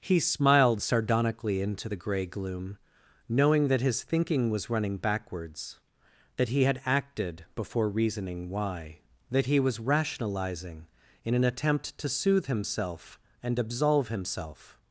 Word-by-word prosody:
He 185 Hz, -2 st, +3 dB
smiled 140 Hz, -7 st, +5 dB
sardonically 115 Hz, -3 st, +1 dB
into 105 Hz, +2 st, -4 dB
the 105 Hz, -, -4 dB
gray 95 Hz, 0 st, -3 dB
gloom, 95 Hz, +1 st, -7 dB, 0.5 s
knowing 145 Hz, +4 st, +4 dB
that 130 Hz, -2 st, +2 dB
his 130 Hz, -3 st, +1 dB
thinking 160 Hz, -8 st, +1 dB
was 105 Hz, 0 st, -3 dB
running 105 Hz, -4 st, -1 dB
backwards, 90 Hz, -7 st, -5 dB, 0.6 s
that 125 Hz, -2 st, +1 dB
he 135 Hz, +2 st, +3 dB
had 135 Hz, -1 st, +1 dB
acted 130 Hz, -11 st, -2 dB
before 110 Hz, -3 st, -1 dB
reasoning 100 Hz, -5 st, -2 dB
why, 90 Hz, -6 st, -5 dB, 0.3 s
that 135 Hz, 0 st, +2 dB
he 145 Hz, +1 st, +4 dB
was 130 Hz, -4 st, +1 dB
rationalizing 95 Hz, -, -2 dB, 0.4 s
in 115 Hz, -, -1 dB
an 125 Hz, +1 st, +3 dB
attempt 145 Hz, +4 st, 0 dB
to 145 Hz, -, -4 dB
soothe 195 Hz, +2 st, +3 dB
himself 100 Hz, -8 st, -4 dB, 0.2 s
and 120 Hz, 0 st, -2 dB
absolve 125 Hz, +3 st, +2 dB
himself. 90 Hz, -7 st, -6 dB
115 Hz, 135 wpm, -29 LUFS, 95-135 Hz, 0.6 s, smiled